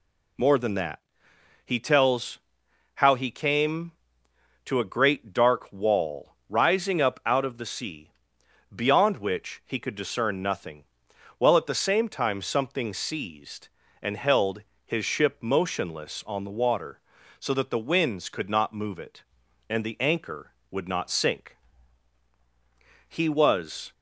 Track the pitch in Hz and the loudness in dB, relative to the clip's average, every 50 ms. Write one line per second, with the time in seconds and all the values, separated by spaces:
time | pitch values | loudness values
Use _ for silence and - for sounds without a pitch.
0 | _ _ _ _ _ _ _ - 120 139 143 127 120 113 101 98 87 78 76 _ | _ _ _ _ _ _ _ 2 4 4 4 4 2 0 -2 -2 -2 -4 -8 _
1 | _ _ _ _ _ _ _ _ _ _ _ _ _ - 127 117 - - 151 143 | _ _ _ _ _ _ _ _ _ _ _ _ _ -4 -4 -4 2 4 4 6
2 | 135 135 127 120 - - - - _ _ _ _ _ _ _ _ _ _ _ - | 6 4 2 0 -4 -10 -14 -16 _ _ _ _ _ _ _ _ _ _ _ 4
3 | 139 139 135 120 131 123 - - - 143 147 147 151 151 160 165 170 170 _ _ | 6 6 6 4 0 -6 -6 -2 -2 0 2 2 2 0 -2 -4 -6 -10 _ _
4 | _ _ _ _ _ _ _ _ _ _ _ _ _ - 135 120 113 90 - 120 | _ _ _ _ _ _ _ _ _ _ _ _ _ -2 -2 -2 -2 -2 0 2
5 | 131 143 147 - _ 107 90 120 120 123 123 - - - - 98 101 107 104 95 | 4 4 2 0 _ -4 2 4 6 6 4 2 -4 -16 -8 0 2 2 4 2
6 | 82 78 73 69 - - _ _ _ _ 98 110 131 160 185 190 175 196 185 165 | 2 -2 -6 -12 -14 -18 _ _ _ _ 2 2 4 4 2 0 -2 -2 0 2
7 | 143 131 - - _ 113 123 135 139 131 123 117 120 - - - 123 101 80 76 | 2 2 0 -2 _ 0 0 0 0 -2 -6 -8 -10 -10 -8 -10 -10 -10 -12 -14
8 | 76 _ _ _ _ _ _ _ _ _ _ _ _ _ 98 90 117 127 139 165 | -20 _ _ _ _ _ _ _ _ _ _ _ _ _ -8 0 2 4 6 6
9 | 196 214 185 117 101 101 92 85 - - - - _ _ 135 120 - 131 107 98 | 6 4 0 -2 -4 -4 -4 -4 -6 -12 -16 -16 _ _ -10 -6 -6 -8 -6 -6
10 | 98 - - 123 113 107 98 95 92 98 98 - - 82 76 76 _ _ _ _ | -8 -6 -4 -2 -2 -2 -2 -2 -2 -2 -4 -4 -6 -16 -16 -16 _ _ _ _
11 | _ _ _ _ - - _ _ 120 139 175 165 156 - 131 - - 196 196 214 | _ _ _ _ -20 -20 _ _ 4 6 6 6 2 0 -4 -2 0 0 0 0
12 | 233 214 - - 127 110 101 98 92 - - 143 135 123 _ 135 120 110 98 - | 0 -2 -4 -2 -2 -2 -2 -2 -6 -2 -2 -2 -2 0 _ -4 -4 -4 -6 -6
13 | - - 156 156 123 85 78 71 71 - - - - - _ _ _ _ _ _ | -8 -8 -6 -8 -8 -10 -12 -16 -16 -16 -16 -16 -18 -20 _ _ _ _ _ _
14 | - 104 104 101 - 143 139 120 101 95 95 101 - _ _ _ _ _ 120 110 | -8 -6 -6 -2 2 4 4 4 4 0 -2 -6 -14 _ _ _ _ _ -6 -4
15 | 98 - - - 151 143 - _ - 113 131 156 180 165 - - 107 85 80 78 | -4 -4 0 0 0 0 0 _ -4 0 0 2 0 0 -4 -6 -6 -6 -8 -12
16 | 76 76 - - - - 104 98 98 101 101 110 123 123 117 95 82 71 67 _ | -12 -12 -12 -14 -10 -8 -8 -6 -6 -8 -4 -2 0 0 0 -2 -6 -12 -14 _
17 | _ _ _ _ - - - _ - - 135 135 127 - - 117 110 127 170 185 | _ _ _ _ -20 -20 -20 _ -4 -2 -2 -2 -2 -2 -4 -4 -2 0 0 2
18 | 175 131 104 90 - - - - 104 92 107 107 110 - 110 104 104 104 95 82 | 2 0 -2 -6 -10 -10 -8 -8 -6 -2 0 0 0 0 -4 -6 -6 -6 -8 -10
19 | 76 - _ - _ _ _ _ _ _ _ _ _ _ 113 113 104 113 - _ | -14 -16 _ -20 _ _ _ _ _ _ _ _ _ _ -2 -2 -2 -4 -6 _
20 | 123 147 170 165 - - 80 73 - - _ _ _ _ - 95 90 87 92 90 | -2 -2 -2 -2 -4 -10 -12 -12 -14 -20 _ _ _ _ -8 -6 -4 -2 -4 -4
21 | 87 - - - - 139 85 - _ - - _ _ _ _ _ _ _ _ _ | -2 -4 -4 -2 0 -2 -2 -4 _ -20 -20 _ _ _ _ _ _ _ _ _
22 | _ _ _ _ _ _ _ _ _ _ _ _ _ _ _ _ _ _ _ _ | _ _ _ _ _ _ _ _ _ _ _ _ _ _ _ _ _ _ _ _
23 | _ _ - - 165 160 147 143 151 135 107 90 82 78 - - - - _ _ | _ _ -4 -2 -2 0 4 4 4 4 4 2 -2 -8 -12 -14 -14 -16 _ _